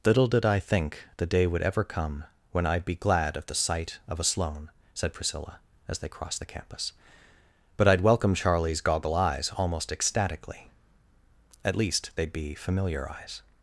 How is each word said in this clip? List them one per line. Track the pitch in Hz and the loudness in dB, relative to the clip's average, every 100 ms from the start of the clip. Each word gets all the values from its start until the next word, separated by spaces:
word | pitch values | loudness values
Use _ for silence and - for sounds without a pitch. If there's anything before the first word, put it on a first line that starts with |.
"Little | 107 110 127 | 6 4 4
did | 120 | 4
I | 110 101 | 4 2
think | - 101 76 - - - | 2 0 0 -6 -18 -6
the | 87 | 0
day | 92 | 2
would | 90 85 | 2 2
ever | 85 107 | 0 -2
come | - - 78 71 - _ _ | -4 -4 -4 -6 -12 _ _
when | 87 | -2
I'd | 85 85 | 0 0
be | 85 | -2
glad | 85 101 87 78 73 | -2 2 2 2 -4
of | |
the | - | -6
sight | - - 85 82 - - | -4 -2 -2 -6 -12 -10
of | 80 | -2
a | |
Sloane," | 85 - 82 76 78 _ _ | -2 0 -4 -4 -14 _ _
said | - 82 | -6 -6
Priscilla, | - - 78 73 - _ _ - | -4 -6 -6 -12 -16 _ _ -10
as | - | -8
they | - | -8
crossed | - - - | -10 -10 -10
the | |
campus, | - - - - - _ - - - _ _ _ _ | -10 -14 -14 -10 -10 _ -20 -20 -20 _ _ _ _
"but | - 101 | 4 6
I'd | 95 | 8
welcome | 101 117 98 | 6 6 4
Charlie's | 92 - 85 82 78 | 2 2 2 0 0
goggle | - 78 78 | 0 0 2
eyes | 82 92 71 - - | 2 2 0 -4 -2
almost | 90 82 - | -2 -2 -6
ecstatically. | 82 - 113 98 78 - - - _ _ _ _ _ _ _ _ - | -2 -2 0 -2 -4 -12 -16 -18 _ _ _ _ _ _ _ _ -6
At | 104 | -2
least, | 92 104 - - | 0 0 -2 -4
they'd | - 80 | -6 -4
be | 80 73 | -4 -8
familiar | 73 - 92 95 73 67 | -6 -2 0 0 -2 -6
eyes." | - - - - _ | -10 -14 -16 -18 _